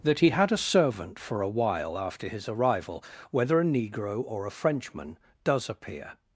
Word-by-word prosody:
That 150 -1 +3
he 170 - +8
had 195 +5 +3
a 220 - +4
servant 125 - +2
for 105 -4 -5
a 95 - -1
while 110 -6 -1
after 95 -1 -6
his 105 -3 -8
arrival, 125 +2 0 0.3
whether 160 +7 +3
a - - +3
negro 110 -7 -1
or 105 -4 -7
a 100 - -6
Frenchman, 100 - -3 0.3
does - - +1
appear. - - -11
115 Hz, 180 wpm, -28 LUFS, 100-150 Hz, 0.3 s, he